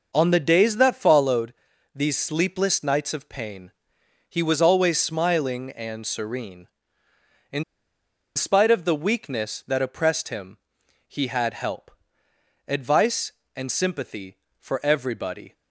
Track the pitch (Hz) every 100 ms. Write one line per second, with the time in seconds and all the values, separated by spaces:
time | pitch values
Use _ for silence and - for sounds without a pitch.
0 | _ 147 170 175 147 170 226 214 262 -
1 | 180 151 135 123 117 _ _ _ _ 139
2 | 147 - - 156 185 185 190 - 147 143
3 | - 147 _ - 110 98 92 _ _ _
4 | _ _ _ 170 160 151 165 185 180 156
5 | - 160 175 170 135 123 131 117 113 110
6 | 110 - 107 127 107 90 87 _ _ _
7 | _ _ _ _ _ 143 156 _ _ _
8 | _ _ _ - - 196 220 226 170 151
9 | 170 226 - 120 107 - - 131 135 -
10 | 160 156 - 110 95 104 _ _ _ _
11 | _ - 127 127 117 - 117 95 - _
12 | _ _ _ _ _ _ - 139 127 151
13 | 233 - - _ _ - 131 - 185 165
14 | 123 104 95 _ _ _ - 135 147 151
15 | 127 110 92 92 104 _ _